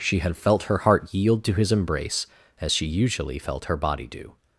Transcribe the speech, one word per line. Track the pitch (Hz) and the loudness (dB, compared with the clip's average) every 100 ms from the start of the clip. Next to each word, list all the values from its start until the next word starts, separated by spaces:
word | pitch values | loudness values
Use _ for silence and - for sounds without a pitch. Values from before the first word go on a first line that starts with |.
She | - 95 | 0 0
had | 87 | -2
felt | 82 - 107 | -2 2 2
her | - 98 | 2 2
heart | 107 101 - | 4 4 2
yield | 98 104 113 | 0 2 2
to | 113 | 2
his | 104 104 | 2 2
embrace | 107 85 73 73 - - - _ _ | 2 0 -4 -4 -6 -8 -18 _ _
as | 78 | -2
she | - 78 | -2 0
usually | 85 120 - 71 65 | 0 0 0 -6 -6
felt | - 67 - | -6 -8 -4
her | 78 | -2
body | 76 69 69 | -2 -2 -8
do. | - - _ _ | -14 -16 _ _